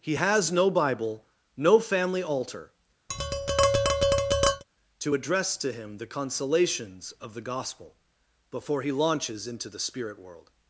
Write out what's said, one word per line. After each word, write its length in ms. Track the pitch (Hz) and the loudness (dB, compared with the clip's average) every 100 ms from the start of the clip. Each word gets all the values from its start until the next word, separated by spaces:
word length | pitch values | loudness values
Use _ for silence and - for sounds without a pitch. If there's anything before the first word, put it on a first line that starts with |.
He 120 | - | -2
has 360 | 143 180 214 160 | 0 4 4 4
no 220 | 175 190 | 4 4
Bible, 540 | 175 147 117 113 110 _ _ _ - | 4 2 0 -4 -6 _ _ _ 0
no 240 | 156 220 | 6 6
family 420 | - 190 185 185 | 6 0 0 -2
altar, 480 | 170 139 120 92 78 _ _ _ _ - - - - - 554 - - 554 - 554 - 554 554 554 - _ _ _ | -2 -2 -4 -8 -14 _ _ _ _ -8 -6 -6 -2 4 4 4 2 2 2 2 2 2 2 0 -12 _ _ _
to 160 | 151 | -2
address 440 | 139 127 185 180 - | -2 0 0 0 -4
to 160 | 139 | -4
him 240 | 120 107 104 | -6 -12 -12
the 80 | 113 | -8
consolations 1040 | 143 135 - 135 165 175 - 107 92 - - | -6 -6 -4 0 4 4 0 -8 -12 -16 -14
of 140 | 117 | -12
the 80 | 110 | -10
gospel, 540 | 110 131 120 - 85 _ _ _ _ _ _ | -6 -6 -8 -12 -18 _ _ _ _ _ _
before 320 | 127 - 147 | -10 -2 -2
he 100 | 139 | 0
launches 540 | 135 160 151 - 107 113 | 2 2 2 -2 -8 -10
into 220 | 120 110 | -10 -10
the 120 | 104 | -8
spirit 380 | - 131 110 104 | -8 -6 -8 -10
world. 320 | 92 82 82 _ | -16 -20 _ _